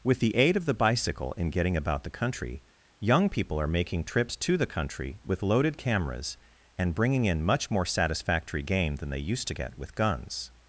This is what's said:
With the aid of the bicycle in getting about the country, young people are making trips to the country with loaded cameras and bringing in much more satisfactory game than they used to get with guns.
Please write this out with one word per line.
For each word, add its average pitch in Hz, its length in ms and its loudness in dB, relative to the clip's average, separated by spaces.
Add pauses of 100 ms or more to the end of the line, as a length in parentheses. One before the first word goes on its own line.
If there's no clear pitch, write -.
With 127 160 4
the 113 160 4
aid 151 220 6
of 175 80 -2
the 143 80 2
bicycle 113 640 0
in 82 140 0
getting 87 260 2
about 73 260 0
the 85 60 -8
country, 64 540 -6 (360)
young 139 300 4
people 80 320 -2
are 76 60 2
making 85 380 0
trips 123 320 -2
to 180 200 0
the 151 80 2
country 71 580 -6
with 95 200 -2
loaded 131 340 2
cameras 78 600 -4 (380)
and 90 200 0
bringing 123 300 2
in 82 180 2
much 113 260 0
more 95 160 2
satisfactory 80 800 -2
game 82 320 0
than 69 160 -6
they 71 200 -4
used 131 180 -4
to - 40 -4
get 62 260 -8
with - 180 -12
guns. - 560 -2 (160)